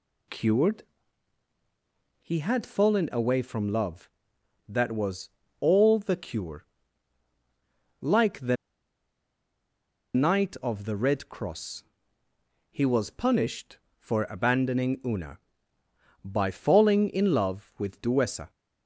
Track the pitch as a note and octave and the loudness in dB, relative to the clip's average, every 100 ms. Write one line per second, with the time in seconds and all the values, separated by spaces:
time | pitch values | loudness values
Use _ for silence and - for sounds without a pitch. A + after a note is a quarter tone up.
0 | _ _ _ - A2 A2 F3 A3 - _ | _ _ _ -2 2 4 2 0 -14 _
1 | _ _ _ _ _ _ _ _ _ _ | _ _ _ _ _ _ _ _ _ _
2 | _ _ _ E3+ D#3 B3 - - G#3+ G#3 | _ _ _ -4 0 -4 -2 2 2 4
3 | E3+ A#2+ A#2 C3 B2+ A#2 G#2 A2 G2 E2+ | 0 0 0 0 -2 -4 -2 0 -2 -6
4 | - _ _ _ _ _ - G#2+ A#2 A2 | -20 _ _ _ _ _ -6 -2 -2 -2
5 | G2+ F2+ - _ _ _ D3 G3 A3 A3 | -4 -6 -14 _ _ _ 2 6 6 4
6 | G3+ F3+ - A2 E2+ D2+ _ _ _ _ | 0 -4 -4 -6 -6 -10 _ _ _ _
7 | _ _ _ _ _ _ _ _ _ _ | _ _ _ _ _ _ _ _ _ _
8 | C#3 G#3 A3 - B2+ B2 _ _ _ _ | 0 2 2 -2 -2 -2 _ _ _ _
9 | _ _ _ _ _ _ _ _ _ _ | _ _ _ _ _ _ _ _ _ _
10 | _ B2 D3+ G3 G3 - B2+ G#2 G#2 G#2 | _ 0 2 2 0 -4 -6 -4 -6 -2
11 | B2+ C#3+ - - G2 E2+ - - _ _ | 0 0 -6 -10 -8 -8 -12 -14 _ _
12 | _ _ _ _ _ _ _ - C#3 A#2+ | _ _ _ _ _ _ _ -2 2 2
13 | G#2 - B3 A3+ A#2+ - - - _ _ | -2 -2 0 2 0 -6 -16 -20 _ _
14 | - A2 G#2+ F#2+ A#2 B2+ C3 B2+ B2+ C3 | -4 -2 -2 -2 0 2 0 0 -2 -4
15 | B2+ G#2 D2+ C#2+ _ _ _ _ _ _ | -4 -4 -6 -14 _ _ _ _ _ _
16 | _ _ G2 G2+ G2 - - F#3+ G#3+ G3+ | _ _ -6 -2 -2 -2 4 6 6 4
17 | G#3 F#3 G3 C3+ F#2+ G2 - - G2+ - | 0 0 0 2 0 -4 -14 -8 -8 -4
18 | A#2 C3 B2 - D2 _ _ _ | 0 0 0 -4 -14 _ _ _